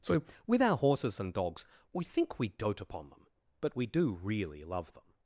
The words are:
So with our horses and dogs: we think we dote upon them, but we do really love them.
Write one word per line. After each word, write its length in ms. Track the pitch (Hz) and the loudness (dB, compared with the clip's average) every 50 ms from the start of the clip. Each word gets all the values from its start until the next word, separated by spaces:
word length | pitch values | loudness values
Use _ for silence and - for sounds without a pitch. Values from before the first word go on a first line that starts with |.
So 220 | - - 175 160 - - - - - | 2 2 2 2 2 -2 -20 -14 0
with 140 | - 233 247 | 2 4 4
our 160 | 254 233 175 | 6 4 4
horses 420 | 120 143 139 143 131 - 120 98 - | 4 6 4 4 4 2 -2 -2 -2
and 140 | 98 92 87 | -6 -4 -2
dogs: 320 | 104 90 87 80 - - _ - - _ _ - | -2 -2 -2 -4 -8 -14 _ -20 -20 _ _ -6
we 100 | 269 269 | -6 -6
think 360 | - - 330 339 - - - | -2 0 0 0 0 -2 -4
we 100 | 123 101 | -4 -4
dote 320 | - - 110 107 101 - | -4 -4 -2 -2 -2 -4
upon 280 | - _ - 85 76 69 | -8 _ -12 -12 -12 -14
them, 180 | - - - _ _ _ _ _ _ _ | -20 -20 -20 _ _ _ _ _ _ _
but 140 | - 147 - | -6 -4 -2
we 100 | 123 123 | -2 -4
do 280 | 113 - 165 175 131 95 | -2 0 0 0 0 -2
really 500 | 87 90 101 110 107 95 80 76 73 76 | -4 -4 -2 -2 -2 -2 -4 -6 -14 -10
love 300 | 82 92 90 85 - _ | -6 -6 -6 -6 -8 _
them. 200 | - _ _ _ _ _ | -20 _ _ _ _ _